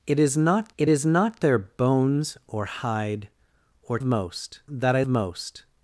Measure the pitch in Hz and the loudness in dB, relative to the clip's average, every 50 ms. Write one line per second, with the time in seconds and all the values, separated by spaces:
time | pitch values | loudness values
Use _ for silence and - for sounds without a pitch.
0 | _ - 147 147 151 139 131 156 156 165 185 220 214 - _ - 151 151 156 139 | _ 0 2 2 2 2 2 2 2 2 2 0 -2 -6 _ -2 2 2 2 2
1 | 143 160 160 175 202 233 - _ - 151 127 104 95 - _ - 123 127 135 131 | 2 2 2 2 2 0 -2 _ 2 2 2 2 0 -6 _ 0 2 2 4 2
2 | 131 135 139 143 151 147 - - _ - - 107 101 - - - - 120 110 107 | 2 2 0 0 -2 -6 -10 -16 _ -10 -8 -6 -6 -6 -8 -6 -6 -4 -4 -2
3 | 107 107 104 104 101 - _ _ _ _ _ _ _ _ _ _ _ - 120 113 | -2 -4 -6 -6 -8 -14 _ _ _ _ _ _ _ _ _ _ _ -6 -6 -2
4 | 131 127 123 107 95 87 - - - - - - _ - 147 123 127 127 127 131 | 0 0 0 0 -2 -4 -8 -12 -14 -14 -16 -20 _ -14 -8 -2 0 2 2 2
5 | 131 131 127 117 101 90 85 - - - _ - _ _ _ _ | 2 2 2 0 0 -2 -6 -10 -14 -14 _ -18 _ _ _ _